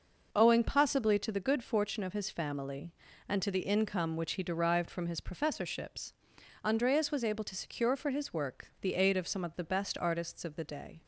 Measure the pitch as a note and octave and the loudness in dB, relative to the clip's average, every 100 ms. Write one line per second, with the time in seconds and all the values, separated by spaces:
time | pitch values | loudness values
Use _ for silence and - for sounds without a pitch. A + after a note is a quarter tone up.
0 | _ _ _ - A#3 A#3 A3+ C#4+ C#4+ C4+ | _ _ _ 6 8 8 4 4 4 4
1 | A3 G#3 - G3 G#3+ C#4 - G#3+ G#3+ - | 4 2 2 -2 0 0 2 0 0 -2
2 | F#3 G#3 G3 - D3 C#3+ C#3 C#3 E3 _ | -4 -4 -6 -4 -2 -2 -4 -6 -10 _
3 | - - - G3 G3 F#3 - G#3 G#3+ F3 | -20 -20 -2 -2 0 -2 0 0 2 0
4 | E3 D#3+ E3 - F3+ E3 E3+ F3 E3+ - | -2 -2 -4 -4 -4 0 2 2 0 -4
5 | E3+ E3+ - F3+ D4+ - F3 - - - | -4 -4 -6 -2 -2 -2 -6 -6 -8 -10
6 | - _ _ - - - G#3+ A3 B3 C#4+ | -14 _ _ -20 -20 -6 -2 2 4 2
7 | D4+ C#4+ A3+ G#3+ G#3+ F#3 - - A#3 C4+ | 2 0 0 -2 -4 -8 -12 0 0 2
8 | D4 C4+ C#4+ E3 C#3 - - _ F#3+ E3 | 0 -2 -2 -2 -2 -6 -20 _ -2 2
9 | F#3+ F#3 F3 F#3+ F3 - D#3+ F#3+ G3+ - | 2 2 -2 -4 -4 -6 -2 -2 -2 -2
10 | F3 E3 E3+ - E3 D3+ D#3 C#3+ C#3+ D#3+ | 0 -2 -4 -8 -8 -6 -8 -8 -10 -14